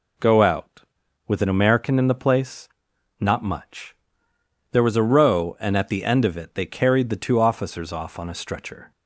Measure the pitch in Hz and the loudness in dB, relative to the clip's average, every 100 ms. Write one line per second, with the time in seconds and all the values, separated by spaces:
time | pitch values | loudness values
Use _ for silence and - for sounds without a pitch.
0 | _ _ 117 110 101 76 _ _ _ _ | _ _ 4 6 4 2 _ _ _ _
1 | _ _ - 101 95 95 104 117 - 131 | _ _ -6 -2 0 2 4 2 0 0
2 | 127 127 139 131 127 - - _ _ _ | 0 0 0 0 -2 -12 -20 _ _ _
3 | _ _ 104 120 101 85 - - - _ | _ _ -2 -2 -4 -8 -10 -20 -20 _
4 | _ _ _ _ _ _ _ 123 117 110 | _ _ _ _ _ _ _ 0 2 2
5 | 110 139 147 90 85 - 101 98 98 95 | 2 4 4 2 -2 -6 -2 0 0 -4
6 | 104 131 110 82 80 - 90 - 127 131 | 0 0 0 -4 -10 -8 -8 -2 0 2
7 | 120 135 - 117 113 - - - 80 82 | -2 -6 -2 2 2 0 -8 -8 -10 -10
8 | 80 - 85 87 - 87 - - - _ | -10 -10 -10 -12 -10 -12 -12 -18 -20 _